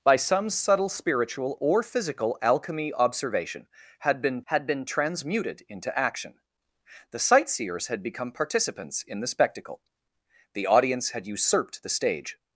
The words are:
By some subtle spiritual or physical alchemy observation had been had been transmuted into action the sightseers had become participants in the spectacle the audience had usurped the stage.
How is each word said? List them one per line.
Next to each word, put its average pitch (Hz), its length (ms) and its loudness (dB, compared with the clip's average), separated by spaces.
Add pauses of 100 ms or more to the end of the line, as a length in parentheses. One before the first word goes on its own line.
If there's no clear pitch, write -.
By 139 120 8
some 190 340 0
subtle 196 400 2
spiritual 131 680 -2
or 180 240 2
physical 151 580 -2
alchemy 147 520 0
observation 120 720 -2 (320)
had 139 220 0
been 127 240 -2
had 147 200 0
been 135 180 -2
transmuted 151 840 -4
into 101 300 -8
action 120 360 -4 (760)
the 117 80 -10
sightseers 113 680 2
had 110 140 -4
become 120 280 -6
participants 123 720 -4
in 104 180 -8
the 117 60 -4
spectacle - 540 0 (760)
the 98 120 -4
audience 123 440 4
had 110 160 -8
usurped - 580 -2
the - 60 -12
stage. - 500 -2 (180)